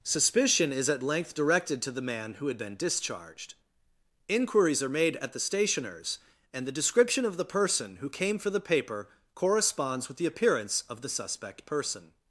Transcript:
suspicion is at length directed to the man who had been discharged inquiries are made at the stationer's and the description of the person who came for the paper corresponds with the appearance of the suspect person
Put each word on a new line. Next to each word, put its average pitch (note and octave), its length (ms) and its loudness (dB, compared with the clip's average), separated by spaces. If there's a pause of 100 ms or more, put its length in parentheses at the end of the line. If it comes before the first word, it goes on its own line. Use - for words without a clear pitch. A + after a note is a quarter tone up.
suspicion E3+ 680 2
is C3 160 0
at C#3 140 0
length D3+ 320 -2
directed D#3 460 2
to C3+ 100 -6
the B2+ 100 -6
man A2+ 340 -6
who C#3 120 -4
had B2+ 100 -2
been G#2 180 -8
discharged F#2+ 760 -6 (720)
inquiries G3 540 4
are C3+ 80 -2
made D#3 280 2
at C3 160 -6
the B2+ 60 -8
stationer's C#3 800 -2 (360)
and C3 120 -6
the C3+ 60 -4
description A#3 520 4
of G3+ 140 -2
the F3 80 0
person A#2+ 520 0
who F#2 120 -6
came G#2+ 300 -2
for - 100 -2
the G2 100 0
paper A2+ 500 0 (260)
corresponds D#3+ 720 2
with C3+ 100 -14
the F3 80 0
appearance D#3 640 2
of A2 120 -10
the C3 80 -8
suspect - 560 -8
person G#2+ 480 -4 (160)